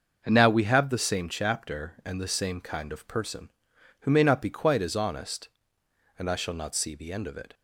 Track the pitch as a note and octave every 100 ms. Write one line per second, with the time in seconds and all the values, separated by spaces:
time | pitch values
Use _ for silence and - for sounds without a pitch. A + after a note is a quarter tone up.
0 | _ _ - A2+ A#2 A2 G#2 C3 C#3 B2
1 | - G2 E2+ - G#2 A#2+ - D2 D#2 -
2 | - F#2+ F#2 - F#2+ F2 - D#2+ D2+ D2+
3 | - A2+ G#2+ - F#2 _ _ _ - _
4 | - D3 D3+ C3 - - D#3+ B2+ F2 G#2
5 | G#2+ C#2 C2+ - - _ _ _ _ _
6 | _ _ F2+ F2+ - E2+ D2+ - - D2+
7 | D#2+ G2 F2 C#2 - -